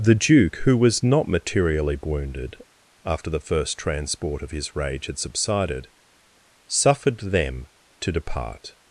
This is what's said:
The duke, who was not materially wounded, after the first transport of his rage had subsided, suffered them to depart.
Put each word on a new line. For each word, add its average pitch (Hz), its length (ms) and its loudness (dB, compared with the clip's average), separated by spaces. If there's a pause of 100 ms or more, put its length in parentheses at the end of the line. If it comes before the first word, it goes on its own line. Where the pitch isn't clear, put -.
The 113 120 8
duke, 110 500 6
who 131 140 4
was 117 260 2
not 131 240 2
materially 78 720 0
wounded, 69 540 -6 (480)
after - 260 -4
the 80 120 -2
first 78 360 -2
transport 73 640 -4
of 69 100 -10
his 76 220 -8
rage 69 360 -6
had 71 100 -8
subsided, 82 680 -4 (800)
suffered 139 540 2
them 71 480 -2 (320)
to 90 120 -2
depart. - 640 -6 (140)